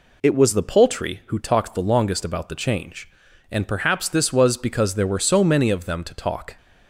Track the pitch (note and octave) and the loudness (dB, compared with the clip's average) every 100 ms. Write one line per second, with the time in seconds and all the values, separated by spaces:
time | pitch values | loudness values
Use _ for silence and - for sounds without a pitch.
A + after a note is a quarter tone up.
0 | _ _ C#3+ C3 C3 G#2 F2 G3+ B3 - | _ _ 2 4 4 4 0 4 4 2
1 | D#2+ F#2 - A2 - A#2 - - F#2 A#2+ | -8 -10 -6 -6 0 0 0 -4 0 2
2 | G#2 F#2+ F2 F2 - D#2 - G2+ E2+ - | 2 -2 -4 -8 -8 -6 -4 -4 -6 -16
3 | - _ _ _ _ G#2+ F#2+ G2+ D#3+ F3+ | -20 _ _ _ _ -6 -4 -2 -2 -2
4 | - D#3+ - B2+ B2+ A#2+ A#2+ - G#2 G2+ | -2 -2 0 4 4 2 -4 0 0 0
5 | F#2+ G2 - F#3+ F#3 D3+ A#2+ F#2+ F2+ E2+ | -2 0 2 2 4 2 2 0 -4 -8
6 | E2+ - F#2 - - - _ _ | -8 -8 -6 -6 -12 -20 _ _